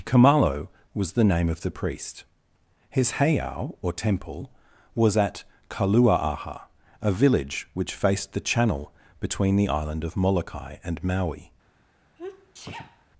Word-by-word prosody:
Kamalo 125 - +6 0.3
was 95 -5 -3
the 120 - +3
name 85 -5 +3
of 80 0 -4
the - - -3
priest. - - -7 0.7
His 125 -3 +1
heiau, 145 +1 0
or 90 - -2
temple, 100 +1 -4 0.4
was 110 -2 +3
at 100 -2 +1 0.3
Kaluaaha, 100 -7 +2 0.4
a 105 - +1
village 95 - +2
which - - -4
faced 100 0 0
the - - -3
channel 110 - 0 0.3
between 100 0 +1
the 100 0 +3
island 75 +1 -3
of 85 +3 -7
Molokai 85 -7 -1
and 85 0 -6
Maui. 90 -4 -3
95 Hz, 125 wpm, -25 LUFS, 80-110 Hz, 0.7 s, Kamalo